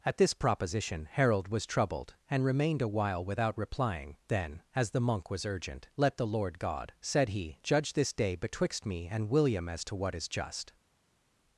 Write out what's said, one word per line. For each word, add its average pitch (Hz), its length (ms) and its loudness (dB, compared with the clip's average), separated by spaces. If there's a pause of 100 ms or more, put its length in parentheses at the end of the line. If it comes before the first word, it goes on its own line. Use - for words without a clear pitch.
At - 140 0
this 185 160 6
proposition 98 760 0
Harold 107 380 4
was 107 180 -2
troubled, 82 480 0 (120)
and 135 160 0
remained 143 380 2
a 120 60 2
while 101 360 0
without 104 320 0
replying; 92 640 -2 (120)
then, 82 340 -2 (120)
as 123 160 0
the 131 100 0
monk 120 280 0
was 95 160 -4
urgent, 85 500 -6
"Let 139 220 2
the 127 80 0
Lord 104 320 -2
God," 78 340 -4 (100)
said 135 280 2
he, 92 320 -6
"judge 147 320 0
this 143 180 2
day 101 220 0
betwixt - 500 -2
me 87 240 -4
and 107 220 -2
William 117 400 2
as 85 160 -6
to - 100 -8
what 92 200 -2
is - 120 -6
just." - 460 -6 (840)